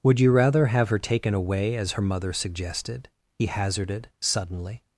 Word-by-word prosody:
"Would 130 -1 +6
you 130 0 +7
rather 140 +4 +5
have 120 -2 +2
her 110 - +2
taken 110 +1 -1
away 100 +4 -1
as 100 -5 -2
her 105 - -4
mother 95 -2 -2
suggested?" 85 -10 -5 0.3
he - - 0
hazarded, 100 +2 -4
suddenly. 95 +2 -2
100 Hz, 170 wpm, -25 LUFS, 95-120 Hz, 0.3 s, you